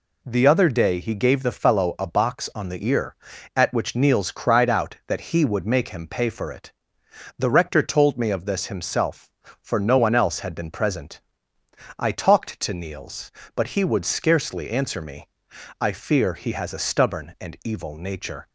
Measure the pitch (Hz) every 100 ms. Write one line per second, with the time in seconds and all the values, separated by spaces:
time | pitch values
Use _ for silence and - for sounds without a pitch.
0 | _ _ - 120 131 165 175 117 104 90
1 | 107 104 123 135 131 - 131 107 90 -
2 | 90 104 117 - - 110 92 90 110 131
3 | 69 _ - - - - 127 120 104 120
4 | 143 117 95 - - 117 120 104 80 -
5 | _ 95 - 170 139 101 92 127 - 85
6 | 82 - 120 - 82 62 - _ _ _
7 | _ - - - 123 139 180 160 139 151
8 | 147 120 113 95 98 95 - 95 - 123
9 | 85 - _ _ - - - 110 101 127
10 | 113 120 95 - 95 85 82 - 107 90
11 | 76 - _ _ _ _ _ _ - -
12 | 117 - - 202 - - - 90 82 73
13 | 64 - - - - - 113 202 190 107
14 | - - 160 165 - 90 76 120 135 92
15 | 78 71 - _ _ - - - 110 98
16 | - 147 101 87 117 107 95 - - -
17 | 123 87 76 - 90 76 117 104 80 78
18 | 92 95 - 73 -